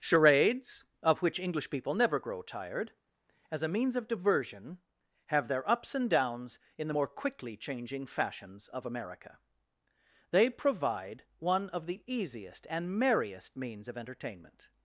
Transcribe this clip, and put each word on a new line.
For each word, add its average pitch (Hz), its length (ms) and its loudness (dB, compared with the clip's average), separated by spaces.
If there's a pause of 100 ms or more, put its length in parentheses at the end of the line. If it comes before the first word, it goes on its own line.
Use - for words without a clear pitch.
Charades, 160 800 6 (180)
of 160 180 4
which 170 180 0
English 175 300 -2
people 139 240 -2
never 180 260 2
grow 101 220 -6
tired, 107 500 -6 (600)
as 151 100 -4
a 160 60 0
means 233 280 0
of 233 120 -2
diversion, 175 720 0 (480)
have 143 200 0
their 131 220 0
ups 240 240 2
and 254 160 0
downs 123 480 0 (180)
in 156 120 -4
the 151 60 -2
more 147 160 2
quickly - 480 -6
changing 131 500 -6
fashions 101 640 -4
of 127 180 -8
America. 113 540 -8 (880)
They 214 200 6
provide 123 760 -2 (160)
one 185 300 0
of 165 180 -4
the 185 180 -8
easiest 127 640 -6
and 175 300 -2
merriest 127 560 0
means 113 320 -8
of 113 80 -8
entertainment. 113 760 -12 (140)